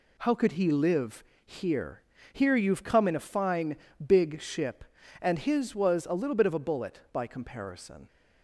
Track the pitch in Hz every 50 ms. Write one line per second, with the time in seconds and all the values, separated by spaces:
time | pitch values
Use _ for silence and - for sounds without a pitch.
0 | _ _ _ _ - 240 240 - 233 214 143 165 190 165 147 143 147 170 180 151
1 | 123 110 - - - _ _ _ _ _ - - 196 175 151 123 90 71 - -
2 | _ _ _ - - - _ - 269 277 269 247 196 196 190 - - - - 226
3 | 214 185 165 143 - - - 202 196 185 180 170 165 151 143 - - - _ _
4 | 151 131 196 190 170 156 147 156 - - - - 151 123 - _ - _ _ _
5 | - - - - - 180 175 156 - 277 302 294 262 220 - 202 196 185 175 170
6 | - - 175 175 240 285 285 214 214 190 156 160 135 165 156 131 110 92 - -
7 | - _ - 135 120 113 - 123 120 - - 120 98 95 90 85 - - - 71
8 | - - _ _ _ _ _ _